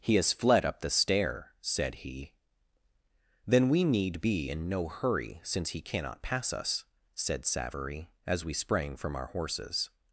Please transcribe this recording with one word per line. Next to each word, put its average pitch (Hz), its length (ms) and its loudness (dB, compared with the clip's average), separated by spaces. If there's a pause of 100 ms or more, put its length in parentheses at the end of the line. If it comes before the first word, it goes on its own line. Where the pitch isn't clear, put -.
'He 113 140 4
has 92 180 4
fled 117 320 6
up - 140 -2
the 76 100 -4
stair,' 95 720 0
said - 340 -2
he. 67 380 -12 (1120)
'Then 127 240 6
we 170 140 6
need 95 360 2
be 82 320 0
in 80 200 -4
no 92 200 -2
hurry, 71 540 -2
since - 280 -4
he 80 100 -6
cannot 71 420 -6
pass - 300 -4
us,' - 320 -4 (300)
said 69 300 -4
Savary, 69 640 -4 (180)
as 87 180 0
we 80 80 -4
sprang 73 440 -2
from 73 200 -4
our 65 100 -4
horses. - 640 -6 (220)